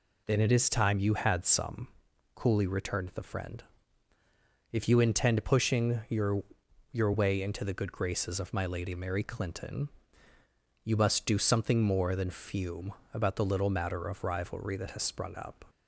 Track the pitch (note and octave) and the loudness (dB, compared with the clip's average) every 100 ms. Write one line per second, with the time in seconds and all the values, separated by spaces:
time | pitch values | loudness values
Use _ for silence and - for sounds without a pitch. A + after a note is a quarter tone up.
0 | _ _ - G#2 A2 B2 - - G2+ G2+ | _ _ -2 2 4 4 4 2 2 4
1 | G2+ G#2 A2 F2+ - - E2 - B2+ - | 2 2 2 2 2 0 0 -8 -12 -14
2 | _ _ _ - B2+ G#2 F#2+ F#2+ - G2 | _ _ _ 0 2 4 2 0 -2 -4
3 | F#2 - - F#2+ E2+ - - _ _ _ | -4 -8 -8 -8 -8 -12 -16 _ _ _
4 | _ _ _ _ _ _ _ A2+ - A#2+ | _ _ _ _ _ _ _ -4 4 4
5 | A#2 A2 B2 A2+ - C3+ - B2 A#2 A#2 | 6 4 2 2 2 2 2 0 0 -2
6 | A2 A2+ G2+ G2+ - - _ - _ A#2 | -2 -2 0 -2 -4 -20 _ -20 _ 0
7 | G#2+ G2+ G2+ G2 G2 G2+ G2 F#2+ G2 - | 2 4 2 2 -2 -4 -4 -2 -6 -2
8 | F#2 E2+ - F2+ F#2 G2 F#2 F2+ F2+ F2+ | -4 -2 -4 -6 -4 -2 -2 -2 -4 -6
9 | F#2 F#2+ - - F2+ - - - C#3+ - | -2 -2 -4 -6 -6 -6 -8 -6 -6 -8
10 | _ _ - - _ _ _ _ A2+ G#2+ | _ _ -20 -20 _ _ _ _ -2 4
11 | G#2 - - G#2 - A2+ - A#2 G#2 F#2+ | 4 2 0 0 4 2 2 2 4 2
12 | F2+ F#2 F#2+ - - G2 F2+ E2+ F#2+ - | 2 0 -4 -6 -6 -4 -4 -6 -10 -12
13 | _ A#2 G2+ - G2+ F#2+ G2 F#2 F2 F2+ | _ -2 -2 0 0 2 2 0 -2 -4
14 | F#2 F#2+ F#2+ F2+ E2+ - G2+ G2 F#2+ - | -6 -4 -2 -2 -4 -6 -6 -6 -6 -6
15 | - - F#2 F2+ - - - _ | -8 -6 -8 -8 -12 -14 -20 _